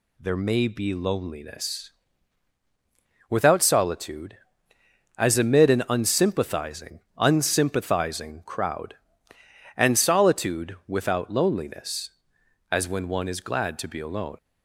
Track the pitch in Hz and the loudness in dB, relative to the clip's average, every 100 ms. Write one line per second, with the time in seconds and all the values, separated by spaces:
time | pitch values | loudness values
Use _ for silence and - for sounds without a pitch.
0 | _ _ 92 92 101 117 120 104 101 90 | _ _ -4 -2 0 0 0 -2 -4 -2
1 | 92 98 90 76 76 - - - - _ | -2 -2 -6 -12 -14 -10 -8 -10 -14 _
2 | _ _ _ _ _ _ _ _ _ _ | _ _ _ _ _ _ _ _ _ _
3 | _ _ _ 113 143 185 - 123 90 82 | _ _ _ 4 6 6 4 4 2 -2
4 | - 76 90 - _ _ _ _ _ _ | -8 -12 -14 -18 _ _ _ _ _ _
5 | _ - 120 120 117 143 147 123 - 120 | _ -2 2 2 4 6 6 6 2 0
6 | 110 - 190 196 - 80 76 76 - 78 | 0 2 2 2 -2 -4 -6 -12 -18 -20
7 | _ - 123 156 143 - 147 147 - 92 | _ 0 4 4 2 0 0 0 0 0
8 | 80 78 78 78 - - 92 80 80 - | 0 -6 -12 -16 -12 -6 -4 -4 -12 -16
9 | _ _ _ - - - - - 127 120 | _ _ _ -20 -20 -20 -18 2 2 4
10 | - 180 202 - 95 82 85 92 - 95 | 2 6 4 4 -2 -6 -8 -12 -6 -4
11 | 101 90 - 110 185 113 73 - - - | 0 -2 -2 0 0 0 -6 -12 -10 -10
12 | - _ _ _ _ _ _ 90 90 95 | -12 _ _ _ _ _ _ -2 -2 -4
13 | 90 92 92 90 - 131 98 78 80 80 | -4 -4 -4 -6 -4 -4 -4 -6 -10 -10
14 | 78 101 80 76 _ _ | -8 -8 -8 -12 _ _